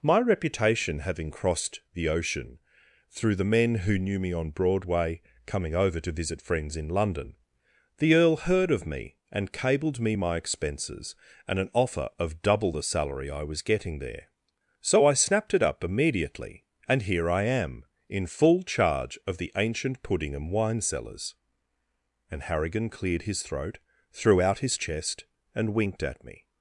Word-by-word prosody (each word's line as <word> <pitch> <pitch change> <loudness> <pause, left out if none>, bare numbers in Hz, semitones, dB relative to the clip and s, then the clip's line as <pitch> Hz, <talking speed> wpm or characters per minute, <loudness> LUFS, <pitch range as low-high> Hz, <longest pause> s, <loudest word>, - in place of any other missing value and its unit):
"My 160 +5 +6
reputation 120 - +2
having 75 +2 -5
crossed - - -2
the 85 -2 -2
ocean, 80 0 -3 0.5
through 110 -2 0
the 95 0 -1
men 115 +2 +4
who 100 -1 +1
knew 95 +1 -2
me 90 -1 -3
on 80 -2 -4
Broadway 85 -1 0 0.2
coming 85 -4 -4
over 95 -2 +2
to 90 +2 -5
visit 80 0 -5
friends 75 -1 -3
in 80 -1 -7
London, 95 -4 -1 0.6
the 160 +1 +7
Earl 165 -1 +7
heard 185 +3 +2
of - - +1
me, 70 -4 -9
and 100 -2 -4
cabled 140 +1 0
me 110 -2 +1
my 85 -4 -1
expenses 75 -3 -5 0.3
and 95 0 -1
an 95 - -2
offer 125 +1 +1
of 80 -1 -5
double 105 -3 +3
the 75 -4 -5
salary 70 -1 -2
I 70 +1 -7
was 75 +2 -5
getting 100 -7 -1
there; - - -11 0.5
so - - +6
I 145 - +6
snapped 200 - +4
it - - +4
up - - +1
immediately, - - -1 0.2
and 130 +1 +4
here 90 -5 0
I 90 +3 +2
am, 115 - -1 0.2
in 95 -2 -4
full 165 - +5
charge 185 - 0
of - - -5
the - - -6
ancient 115 +6 -1
Puddingham 75 -1 -4
wine 110 +2 0
cellars." 85 - -3 1.0
And - - -9
Harrigan 80 +9 -2
cleared 90 -2 -3
his 100 -3 -2
throat, - - -7 0.3
threw 90 - +5
out 95 +2 +2
his 130 -2 +1
chest, - - -4 0.3
and 110 -1 -1
winked 105 -4 -1
at - - -5
me. - - -20
95 Hz, 165 wpm, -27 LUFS, 80-115 Hz, 1.0 s, the